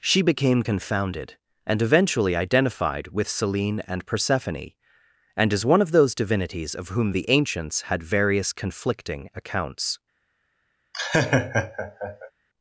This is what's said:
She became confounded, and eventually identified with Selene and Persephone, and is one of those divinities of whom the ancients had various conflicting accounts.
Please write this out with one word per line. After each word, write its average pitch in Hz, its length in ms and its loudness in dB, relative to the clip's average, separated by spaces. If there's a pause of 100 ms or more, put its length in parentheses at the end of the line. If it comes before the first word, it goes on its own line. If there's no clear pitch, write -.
She 185 200 2
became 135 400 4
confounded, 98 720 -2 (300)
and 107 160 0
eventually 117 560 4
identified 87 720 0
with 98 180 -2
Selene 101 640 -2
and 92 160 -4
Persephone, 90 680 -2 (600)
and 104 180 2
is 101 120 0
one 165 160 6
of 170 100 0
those 147 240 6
divinities 95 600 -2
of 90 160 -10
whom 104 240 0
the 90 180 0
ancients 98 520 0
had 90 200 -4
various 101 500 0
conflicting - 840 -6
accounts. - 680 -6 (2500)